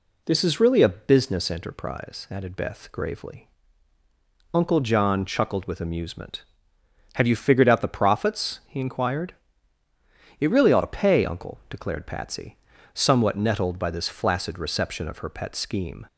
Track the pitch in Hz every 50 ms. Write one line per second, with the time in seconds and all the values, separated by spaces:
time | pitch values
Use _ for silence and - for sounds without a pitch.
0 | _ _ _ _ _ - 165 - - 175 147 - 226 247 269 220 139 101 90 -
1 | _ - 139 131 123 - 98 87 - - 85 85 - - - - - - 67 -
2 | - - - - - _ 95 98 95 90 92 - - - - - - - - -
3 | 87 82 82 - - - - - _ _ _ _ _ _ _ _ _ _ _ _
4 | _ _ _ _ _ _ _ _ _ _ - 170 175 - 170 156 131 110 113 107
5 | 101 101 98 98 95 - - - 110 - - 98 - - 85 - 87 82 82 85
6 | 85 82 - - 95 - - - _ _ _ _ _ _ _ _ _ _ _ _
7 | _ _ - - 127 120 117 - - - 135 120 127 123 117 113 - - - -
8 | 107 98 104 - - 208 214 - - - - - _ _ - 139 131 131 - -
9 | 123 123 135 151 175 180 - _ _ _ _ _ _ _ _ _ _ _ _ _
10 | _ _ _ _ _ - _ _ 139 156 208 277 277 196 127 95 92 - - -
11 | - 202 185 127 98 - - 92 - - - - _ _ - - - 101 82 78
12 | - - - - - - - - - - - _ _ _ _ - - _ _ -
13 | - - 135 123 113 101 - 101 104 113 104 - 95 90 87 92 92 85 82 85
14 | - - - - - 104 90 87 - - 80 87 80 73 - - 95 - - -
15 | 82 78 - - - 80 _ - - - - - - - - 98 92 76 - -
16 | 110 _ _